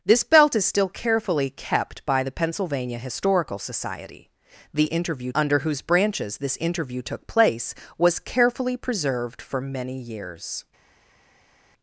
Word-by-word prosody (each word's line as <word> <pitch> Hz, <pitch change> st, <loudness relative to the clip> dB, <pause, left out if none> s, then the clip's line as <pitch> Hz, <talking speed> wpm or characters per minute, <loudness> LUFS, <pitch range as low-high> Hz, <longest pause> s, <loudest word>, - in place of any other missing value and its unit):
This 230 Hz, +2 st, +6 dB
belt 300 Hz, -3 st, +8 dB
is 210 Hz, -4 st, +3 dB
still 195 Hz, -1 st, +2 dB
carefully 195 Hz, -, 0 dB
kept 135 Hz, -, -3 dB
by 135 Hz, -2 st, +2 dB
the 135 Hz, -, -5 dB
Pennsylvania 145 Hz, -7 st, -3 dB
Historical 135 Hz, -, -1 dB
Society. -, -, -7 dB, 0.4 s
The 150 Hz, 0 st, +2 dB
interview 165 Hz, -7 st, -3 dB
under 145 Hz, -1 st, +3 dB
whose 150 Hz, -1 st, -2 dB
branches 180 Hz, -, +1 dB
this 140 Hz, -1 st, -2 dB
interview 165 Hz, -7 st, -3 dB
took 115 Hz, -, -8 dB
place 220 Hz, -, +3 dB, 0.2 s
was 175 Hz, +1 st, +3 dB
carefully 250 Hz, +1 st, +1 dB
preserved 135 Hz, -, -3 dB
for 135 Hz, -2 st, -5 dB
many 130 Hz, -1 st, -6 dB
years. 105 Hz, -9 st, -8 dB
150 Hz, 130 wpm, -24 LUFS, 130-195 Hz, 0.4 s, belt